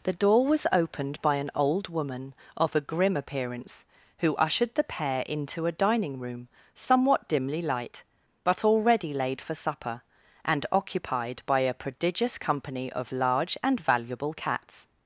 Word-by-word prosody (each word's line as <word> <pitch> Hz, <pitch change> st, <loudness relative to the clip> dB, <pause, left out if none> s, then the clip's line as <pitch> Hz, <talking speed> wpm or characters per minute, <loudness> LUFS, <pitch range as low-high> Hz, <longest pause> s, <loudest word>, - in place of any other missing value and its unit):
The 185 Hz, -, 0 dB
door 205 Hz, +7 st, +5 dB
was 305 Hz, +2 st, +3 dB
opened 155 Hz, -5 st, 0 dB
by 150 Hz, -2 st, +3 dB
an 140 Hz, 0 st, -3 dB
old 145 Hz, +7 st, +1 dB
woman 135 Hz, -5 st, -5 dB, 0.2 s
of 160 Hz, 0 st, +1 dB
a 155 Hz, -, +4 dB
grim 180 Hz, +7 st, +1 dB
appearance, 130 Hz, -3 st, -5 dB, 0.3 s
who 160 Hz, -3 st, +2 dB
ushered 235 Hz, +9 st, +2 dB
the 300 Hz, -, +3 dB
pair 135 Hz, -, -2 dB
into 150 Hz, +2 st, -4 dB
a 170 Hz, -, +2 dB
dining 195 Hz, -, +1 dB
room 125 Hz, 0 st, -8 dB, 0.3 s
somewhat 255 Hz, +1 st, +4 dB
dimly 150 Hz, +2 st, -1 dB
light, 125 Hz, -7 st, -4 dB, 0.4 s
but 180 Hz, +4 st, +2 dB
already 215 Hz, -6 st, +4 dB
laid 130 Hz, -1 st, -2 dB
for 160 Hz, -, -6 dB
supper, 135 Hz, -6 st, -4 dB, 0.4 s
and 155 Hz, -3 st, +1 dB
occupied 130 Hz, -11 st, -2 dB
by 135 Hz, -1 st, +3 dB
a 130 Hz, -1 st, +2 dB
prodigious 170 Hz, -, -1 dB
company 135 Hz, -4 st, -3 dB
of 125 Hz, -2 st, -5 dB
large 130 Hz, +5 st, +1 dB
and 265 Hz, -1 st, +2 dB
valuable 125 Hz, -, 0 dB
cats. -, -, -3 dB
150 Hz, 155 wpm, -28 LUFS, 130-185 Hz, 0.4 s, door